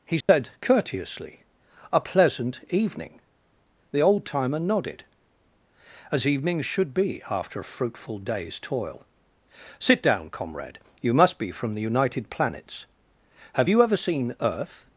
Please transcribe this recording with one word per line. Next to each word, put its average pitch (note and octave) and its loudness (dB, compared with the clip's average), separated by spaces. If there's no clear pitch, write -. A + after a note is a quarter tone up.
He E3 -2
said D3 4
courteously, - -2
"A E3 4
pleasant C3 2
evening." F3+ -2
The C#3+ 2
old G3+ 4
timer C#3 -2
nodded. F#3 -4
"As C3+ 0
evenings D3 0
should D3+ -2
be F3 -2
after F#2+ -4
a F2+ -10
fruitful A2+ -8
day's G2 -6
toil. A2 -6
Sit - 4
down, F#2 2
comrade. D2+ -10
You A#2 2
must F3 6
be G2 -6
from A2 -6
the G#2+ -6
United B2 0
Planets. - -4
Have C3+ 2
you A3 4
ever A3 4
seen C3 -2
Earth?" A2 -4